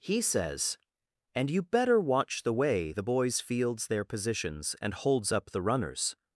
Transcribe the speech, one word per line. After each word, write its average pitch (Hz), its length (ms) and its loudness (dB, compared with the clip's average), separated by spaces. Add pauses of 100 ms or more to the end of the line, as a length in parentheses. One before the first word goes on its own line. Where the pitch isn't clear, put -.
He 208 160 0
says 82 600 -2 (560)
And 135 160 0
you 185 100 2
better 240 380 4
watch 135 420 0
the 117 120 0
way 110 380 2
the 98 140 -4
boys 123 400 0
fields 123 460 -2
their 104 180 -2
positions 95 760 -4
and 104 140 -2
holds 131 380 0
up 104 160 -2
the 95 160 -4
runners. 101 540 -2 (180)